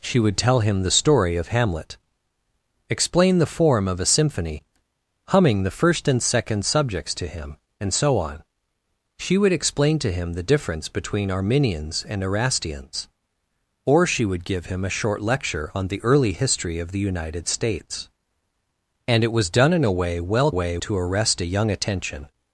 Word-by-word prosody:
She 125 - 0
would 105 -4 +2
tell 125 +5 +3
him 105 -3 0
the 90 -1 -2
story 95 - +4
of 85 - -5
Hamlet; 105 -9 -2 0.9
explain 180 +2 +3
the 155 - +2
form 145 - +2
of 90 -1 -4
a 90 - -3
symphony, 85 - +2 0.6
humming 160 - +4
the 95 - -2
first 165 - +1
and 130 -5 +2
second 110 -4 0
subjects 125 - 0
to - - -6
him, 75 -3 -13 0.2
and 100 -3 -4
so 140 +3 +3
on; 80 -4 -6 0.8
she 180 - +1
would 200 -2 +4
explain 150 -1 +1
to 120 -7 -2
him 85 -1 -6
the 90 +1 -7
difference 85 - -1
between 100 -2 -4
Arminians 95 - -1
and 100 -3 -6
Erastians; 95 - -3 0.8
or 160 +7 +5
she 120 - +1
would 90 -4 -4
give 90 -2 -5
him 95 0 -6
a 95 - -3
short 105 -3 -2
lecture 105 - -2
on 95 -1 -4
the 100 - -6
early 125 -3 +3
history 95 -11 -1
of 85 +1 -8
the 100 - -5
United 85 -4 -5
States. - - -3 1.0
And 115 -2 +3
it 115 - +1
was 110 -6 0
done 125 - +5
in 175 -4 +2
a 100 - +2
way 90 -1 -2
well 115 - +1
way 85 - -3
to 105 -1 -4
arrest 95 +4 +1
a 90 - -3
young 100 +4 -1
attention. 95 -1 -4
100 Hz, 175 wpm, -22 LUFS, 90-130 Hz, 1.0 s, or